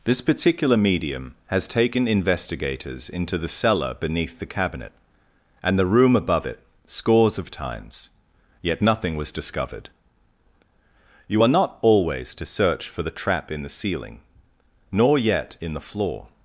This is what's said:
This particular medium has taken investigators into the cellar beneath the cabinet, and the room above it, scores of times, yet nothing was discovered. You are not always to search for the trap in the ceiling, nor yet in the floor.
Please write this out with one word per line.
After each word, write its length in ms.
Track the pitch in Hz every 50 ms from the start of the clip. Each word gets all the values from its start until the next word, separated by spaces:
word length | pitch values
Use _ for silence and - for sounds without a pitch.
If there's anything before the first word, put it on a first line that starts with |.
| _
This 180 | 139 123 120
particular 560 | - - 151 - - - 165 - 156 135 120
medium 580 | 110 101 101 92 82 78 71 67 65 65 64 - _ _
has 200 | _ 98 95 -
taken 400 | - - 117 117 123 - 123 127
investigators 1000 | 110 110 98 87 92 90 85 - - 82 69 73 69 67 65 - 71 64 64 -
into 300 | - - 90 87 80 95
the 100 | 85 82
cellar 480 | 82 - - - 113 107 87 69 64 60 -
beneath 400 | - 78 80 85 82 78 - -
the 80 | -
cabinet, 460 | - - 101 92 85 - 67 57 - _ _ _ _ _ _ _ _ _ _ _ _ _ _
and 160 | - 92 95
the 80 | 95 95
room 300 | 92 101 120 127 127 127
above 320 | 107 80 85 87 78 -
it, 160 | 64 57 - _ _ _ _ _
scores 500 | - - - - 110 113 113 113 107 -
of 120 | - 85 -
times, 580 | - - 71 64 58 53 52 53 - - - - _ _ _ _ _ _ _ _ _ _
yet 200 | - 85 80 -
nothing 340 | 104 107 110 - - 87 80
was 140 | 76 76 -
discovered. 600 | - 80 76 - - 76 65 - 60 53 - - _ _ _ _ _ _ _ _ _ _ _ _ _ _ _ _ _ _ _ _ _ _ _ _ _ _ _
You 160 | - 104 107
are 60 | 113
not 300 | 120 143 180 185 - - -
always 540 | - 113 110 101 87 78 69 65 64 - -
to 100 | - 90
search 420 | - - - 104 87 71 - -
for 140 | - - -
the 80 | 80 80
trap 400 | - - - 98 92 78 - -
in 140 | 78 76 71
the 60 | 71
ceiling, 500 | - - - 101 87 69 53 53 55 - _ _ _ - _ _ _ _ _ _ _ _ _ _
nor 260 | 95 98 117 135 151
yet 380 | 143 113 110 98 78 - - - _
in 140 | 85 82 76
the 140 | 73 -
floor. 420 | - - 104 101 87 65 52 50 - _ _